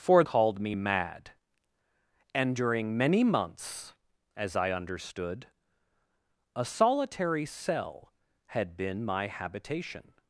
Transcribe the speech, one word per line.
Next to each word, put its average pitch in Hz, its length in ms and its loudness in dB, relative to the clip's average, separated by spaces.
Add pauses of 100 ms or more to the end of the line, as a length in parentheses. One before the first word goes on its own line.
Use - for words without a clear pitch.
For 180 240 8
called 110 340 2
me 104 160 -2
mad, 98 560 -2 (1040)
and 131 220 2
during 113 420 0
many 160 260 4
months, 110 720 -2 (420)
as 101 200 -6
I 95 160 2
understood, 90 760 -6 (1080)
a 123 100 -2
solitary 190 800 2
cell - 640 -6 (360)
had 92 280 -4
been 95 300 -4
my 101 220 -2
habitation. 101 880 -10 (140)